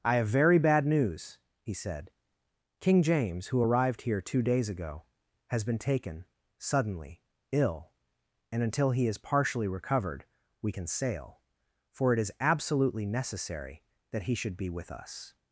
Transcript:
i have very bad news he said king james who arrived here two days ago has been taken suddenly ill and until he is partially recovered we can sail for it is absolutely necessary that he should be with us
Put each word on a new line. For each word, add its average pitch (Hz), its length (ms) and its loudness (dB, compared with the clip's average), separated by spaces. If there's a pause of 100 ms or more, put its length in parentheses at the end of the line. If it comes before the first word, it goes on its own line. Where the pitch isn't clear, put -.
i 120 120 2
have 117 120 2
very 147 300 6
bad 151 280 6
news 135 540 0 (220)
he 107 120 -8
said 80 380 -8 (680)
king 185 240 4
james 120 440 0
who 127 140 2
arrived 120 440 2
here 104 180 0
two 127 200 -2
days 120 280 0
ago 82 340 -8 (440)
has 117 160 -2
been 113 160 -2
taken 101 460 -4 (320)
suddenly 92 640 -4 (300)
ill 98 400 0 (600)
and 117 120 -2
until 131 280 0
he 123 160 2
is 104 100 0
partially 131 500 0
recovered 92 580 -4 (360)
we 107 100 -2
can 98 180 -4
sail 82 540 -6 (520)
for 127 220 2
it 113 60 4
is 104 220 -2
absolutely 135 640 0
necessary 90 760 -6 (280)
that 107 120 -4
he 117 120 -2
should 95 220 -6
be 92 120 -4
with 85 220 -8
us - 440 -14 (160)